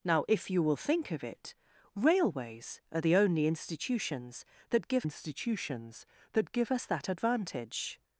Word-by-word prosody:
Now 165 -4 +3
if 220 - +2
you 180 -3 +3
will 150 -2 +2
think 315 +2 0
of - - -4
it, - - -10 0.4
Railways 175 - +2
are 165 - -1
the 165 +2 +5
only 175 -7 +5
institutions 155 - -3 0.2
that 235 - +2
give 255 -1 +1
institutions 145 - -5 0.3
that 220 - +1
give 240 0 0
us 255 -2 0
that 165 -4 -2
advantage. 185 - -2
170 Hz, 145 wpm, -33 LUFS, 145-230 Hz, 0.4 s, the